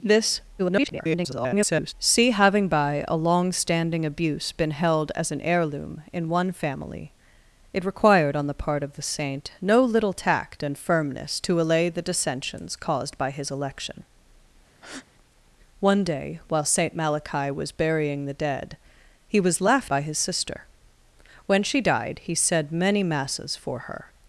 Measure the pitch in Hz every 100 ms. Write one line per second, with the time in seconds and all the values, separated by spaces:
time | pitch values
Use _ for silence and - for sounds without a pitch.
0 | 208 220 220 - - - 180 180 285 -
1 | 165 165 151 143 123 196 202 156 151 -
2 | - - 240 208 196 208 190 151 143 147
3 | - 165 165 175 180 175 - 165 165 165
4 | 156 143 165 143 - - 156 143 170 156
5 | 151 - 160 151 156 175 160 143 156 160
6 | - 180 165 175 185 175 151 135 151 -
7 | 147 _ _ _ _ _ - 196 185 -
8 | 220 190 147 147 143 139 - 147 143 147
9 | - - 143 135 - - 185 233 254 220
10 | 208 180 190 147 - - 147 143 - 170
11 | 147 127 147 - - 170 160 165 175 170
12 | 170 170 - 131 - - - - - 139
13 | 123 - 135 139 135 139 139 - - -
14 | - _ _ - _ _ _ _ - 262
15 | - _ _ _ _ _ - - 196 202
16 | 175 139 143 160 - 156 147 - 160 170
17 | 156 151 - 147 139 143 147 - 160 160
18 | 151 143 139 139 151 131 - - _ -
19 | - _ _ 208 180 165 185 269 - 139
20 | 151 151 - 180 - - - _ - _
21 | _ _ - - - 196 208 285 196 120
22 | 110 - - 165 - 170 147 165 190 202
23 | 185 151 139 - - - - 123 - -
24 | - _